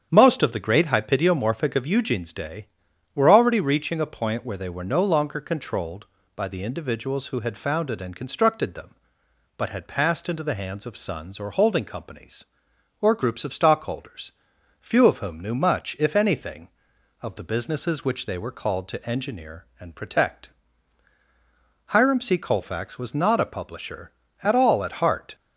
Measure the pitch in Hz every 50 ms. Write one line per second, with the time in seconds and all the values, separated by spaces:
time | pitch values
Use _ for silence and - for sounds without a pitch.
0 | _ _ 156 190 247 262 - - - 127 117 107 - - 110 143 170 151 127 107
1 | 107 - 139 131 160 180 175 143 110 110 110 - - 139 - 131 120 143 190 240
2 | 220 - 123 95 87 - - - 80 78 82 104 104 _ _ _ _ _ _ _
3 | _ _ _ 147 135 147 190 233 240 240 233 220 156 139 143 151 - - - 160
4 | 156 151 - - 117 110 110 117 110 120 101 90 92 90 87 90 90 95 127 165
5 | 196 202 170 151 151 143 - 151 - - 165 147 - - - 98 87 82 87 92
6 | - _ _ _ _ _ _ - 101 95 95 92 92 110 135 170 156 135 117 113
7 | - 135 135 139 131 - - 120 107 120 107 - - 143 151 165 160 135 113 87
8 | 92 90 90 - 123 127 - - 226 226 220 - - 98 87 85 - - _ _
9 | _ _ _ _ _ _ _ _ _ _ _ - 120 - - 95 85 - - 139
10 | 143 165 165 - - - 170 156 151 151 120 98 98 92 95 101 - 120 110 -
11 | - - 87 80 80 92 95 - 104 101 - - 208 226 185 156 107 - - 85
12 | - - - - - - - - - _ _ _ _ _ _ _ _ _ _ _
13 | - 214 226 220 - 117 113 - - 135 - - - 156 156 156 - - 82 71
14 | - - _ - - - _ _ _ _ _ _ _ _ _ _ _ - - 240
15 | 262 196 - - 110 92 80 80 90 104 117 127 170 185 131 85 - - - -
16 | 151 147 - 202 214 214 156 - - 85 73 76 85 - _ _ _ _ _ _
17 | _ _ _ _ - 113 - - 80 - 110 120 117 - 156 139 - 170 160 143
18 | - 135 123 - - - 95 90 95 127 - - - 110 95 92 92 - - -
19 | - 120 120 131 131 143 117 87 78 78 80 98 - _ _ _ 90 87 - -
20 | 107 - - 156 139 90 - _ - - _ _ _ _ _ _ _ _ _ _
21 | _ _ _ _ _ _ _ _ _ _ _ _ _ _ _ _ _ _ - 214
22 | 247 269 269 247 - - 185 175 - - 117 98 - - 92 85 98 - - -
23 | 123 117 - 147 170 208 233 202 127 - - 104 87 - 82 - - - 78 -
24 | 95 - _ _ _ _ _ _ - 202 226 254 262 240 143 104 95 98 - -
25 | 170 160 95 - - - - _ _ _ _